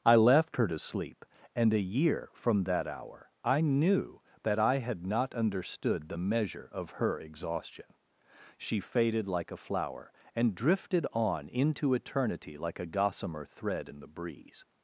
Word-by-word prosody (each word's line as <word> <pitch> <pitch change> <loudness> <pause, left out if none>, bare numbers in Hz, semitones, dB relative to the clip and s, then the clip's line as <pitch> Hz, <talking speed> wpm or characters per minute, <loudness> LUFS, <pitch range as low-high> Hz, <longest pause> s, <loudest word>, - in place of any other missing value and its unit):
I 115 - +10
left 130 +8 +7
her 120 -3 +4
to 80 -3 -3
sleep - - -5 0.3
and 115 -2 +4
a 110 - +4
year 125 - +1
from 105 -5 +2
that 90 -1 0
hour - - -10
I 140 +4 +3
knew 160 +6 +2 0.2
that 105 -1 +1
I 120 +5 +4
had 115 -8 -5
not 115 +7 0
understood 95 -8 -1
the - - -5
measure 100 +3 -1
of - - -6
her - - 0
exhaustion. 80 +1 -7 0.7
She 110 - -2
faded 115 -1 +1
like 90 -3 -2
a - - -7
flower - - -5 0.2
and 115 -4 +2
drifted 175 - +2
on 100 -10 0
into 140 +1 +2
eternity 120 - -2
like 85 +1 -5
a 90 - -3
gossamer 85 -5 -1
thread - - -5
in 70 0 -14
the - - -14
breeze. 85 0 -11
110 Hz, 160 wpm, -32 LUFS, 85-125 Hz, 0.7 s, I